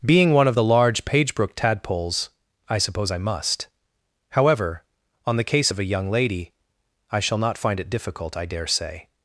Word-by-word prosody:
"Being 165 Hz, +4 st, +6 dB
one 140 Hz, -1 st, +6 dB
of 130 Hz, -, +2 dB
the 120 Hz, -1 st, +3 dB
large 115 Hz, -1 st, +4 dB
Pagebrook 130 Hz, -8 st, +1 dB
tadpoles, 95 Hz, -6 st, -2 dB, 0.4 s
I -, -, -1 dB
suppose 100 Hz, -2 st, -1 dB
I 90 Hz, -, -3 dB
must. 100 Hz, -2 st, -2 dB, 0.6 s
However, 110 Hz, -, +2 dB, 0.4 s
on 120 Hz, -, 0 dB
the 115 Hz, -, 0 dB
case 145 Hz, -5 st, +3 dB
of 95 Hz, +2 st, -5 dB
a -, -, -1 dB
young 95 Hz, 0 st, -3 dB
lady, 100 Hz, -7 st, -1 dB, 0.6 s
I 105 Hz, -, -1 dB
shall 105 Hz, +2 st, 0 dB
not 115 Hz, +1 st, -1 dB
find 105 Hz, -4 st, -2 dB
it 95 Hz, -, -8 dB
difficult, -, -, -7 dB
I 85 Hz, -, -5 dB
dare 85 Hz, -2 st, -7 dB
say." -, -, -2 dB
110 Hz, 180 wpm, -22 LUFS, 95-120 Hz, 0.6 s, Being